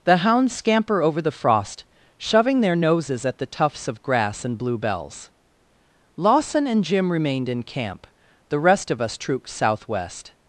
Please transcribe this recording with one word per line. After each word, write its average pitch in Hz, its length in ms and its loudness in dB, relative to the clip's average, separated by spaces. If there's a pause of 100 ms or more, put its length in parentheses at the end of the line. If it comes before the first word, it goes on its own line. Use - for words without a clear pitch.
The 180 140 6
hounds 233 380 2
scamper 220 480 0
over 156 180 0
the 156 120 -2
frost, 110 520 0 (340)
shoving 247 420 2
their 180 160 2
noses 156 500 0
at 127 120 -2
the 135 80 -4
tufts - 420 -2
of 117 140 -8
grass 113 440 -2
and 120 120 -4
bluebells. 110 720 -6 (840)
Lawson 285 500 2
and 220 180 2
Jim 185 280 0
remained 135 380 -2
in 120 140 -4
camp; 104 440 -8 (420)
the 147 100 0
rest 185 300 2
of 123 120 -2
us 113 160 -4
trooped - 320 -6
southwest. 107 840 -4 (160)